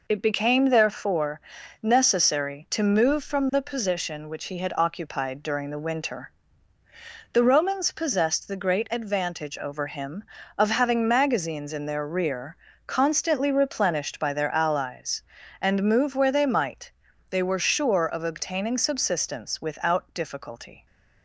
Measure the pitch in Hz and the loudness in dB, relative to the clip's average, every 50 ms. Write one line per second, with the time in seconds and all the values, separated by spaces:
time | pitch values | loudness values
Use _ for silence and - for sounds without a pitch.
0 | _ _ 214 196 - 220 208 - 214 233 254 262 269 269 254 226 214 208 - - | _ _ -2 0 0 0 0 2 0 2 4 4 4 6 6 6 6 4 2 -2
1 | - 202 185 160 151 147 151 - _ - - - - - - _ - 220 233 262 | -2 0 0 2 0 -2 -4 -8 _ -20 -20 -20 -20 -20 -16 _ 2 4 4 4
2 | 254 - - 180 - - 160 147 143 143 143 143 - _ - - 208 202 202 214 | 6 4 2 2 2 0 0 0 -2 -4 -6 -10 -10 _ -2 0 2 4 4 6
3 | 233 269 294 302 - - - 277 277 262 269 277 269 - 277 269 208 190 175 170 | 4 4 2 0 -2 -2 0 0 0 2 2 0 -2 -2 -6 -2 -2 -2 -2 -2
4 | - - 156 151 151 151 156 156 - - 190 165 185 185 - - 165 165 - - | -4 -6 -6 -8 -8 -8 -8 -8 -8 -8 -6 -4 -4 -2 2 2 0 0 0 -6
5 | 165 - - 143 135 131 131 143 147 156 147 147 143 143 147 151 151 160 160 160 | -10 -6 -4 -4 -4 -4 -4 -6 -4 -4 -2 -2 -4 -6 -6 -6 -4 -4 -4 -4
6 | 156 - 123 123 135 - _ _ _ _ _ _ _ _ _ _ _ _ - - | -4 -6 -8 -8 -10 -14 _ _ _ _ _ _ _ _ _ _ _ _ -20 -20
7 | - - - - - _ - 240 240 247 254 294 349 381 392 392 370 - - - | -18 -18 -18 -20 -20 _ 2 4 6 8 6 6 4 2 -2 -2 -4 -6 -4 -4
8 | 320 294 190 190 165 160 - - - - 196 190 185 185 180 202 226 - 233 240 | -4 -2 0 2 2 2 0 -4 -4 -8 -8 -4 0 0 0 0 0 -2 -4 -6
9 | 226 202 202 196 180 175 170 - 156 147 - - 143 143 143 151 143 143 - 147 | -2 -2 -2 0 0 -2 -4 -6 -8 -8 -8 -8 -8 -6 -4 -4 -4 -4 -4 -6
10 | 139 139 151 202 - - - - - - - - 214 208 220 226 254 226 240 233 | -6 -6 -6 -10 -10 -12 -20 -20 -20 -12 0 2 2 2 4 2 2 2 2 2
11 | 226 226 233 254 285 285 254 196 160 165 160 147 147 147 156 147 147 151 147 151 | 4 4 4 4 4 2 2 0 -2 -4 -6 -6 -6 -6 -6 -4 -4 -4 -2 -4
12 | 147 147 165 185 180 151 131 123 123 156 - _ _ - _ _ _ - - - | -4 -2 -2 0 0 0 -2 -2 -6 -10 -14 _ _ -20 _ _ _ -4 0 2
13 | 269 294 311 - - 330 311 240 277 285 269 277 277 269 - - 214 180 165 151 | 2 2 2 0 0 0 0 2 2 2 4 2 2 2 2 0 2 2 2 0
14 | 139 - - - 160 143 143 147 147 143 - 160 160 156 151 143 135 127 127 123 | -4 -6 -6 -2 -2 -2 0 0 -2 0 2 2 2 2 2 0 -2 -4 -8 -10
15 | - - - - _ _ - - - - - - - 196 196 196 196 214 220 240 | -8 -8 -8 -8 _ _ -20 -20 -20 -20 -12 -2 0 0 2 2 2 4 4 4
16 | 285 285 254 262 269 269 262 294 294 277 208 165 143 127 - _ - - _ _ | 2 2 0 2 2 2 4 2 2 2 2 0 0 -2 -6 _ -20 -20 _ _
17 | _ _ _ _ _ _ - 185 185 185 190 180 - - - - 294 254 202 175 | _ _ _ _ _ _ -2 0 0 0 0 0 0 -2 0 0 2 2 2 2
18 | 165 156 - 165 165 165 160 - - - 185 190 202 226 247 247 - - 294 254 | 2 0 -2 -4 -4 -4 -4 -6 -8 -6 -4 -4 -2 -2 -2 -2 0 -2 -2 -2
19 | - - 180 156 - - 147 120 104 - - - - 156 151 - - 170 175 - | -2 -2 -2 -2 -2 -6 -6 -8 -6 -8 -8 -6 -6 -8 -6 -2 0 0 0 0
20 | - _ _ - 160 - - 135 - - 117 - - - 104 - _ _ _ _ | -2 _ _ -6 -6 -6 -6 -12 -12 -12 -14 -14 -16 -20 -20 -20 _ _ _ _
21 | _ _ _ _ | _ _ _ _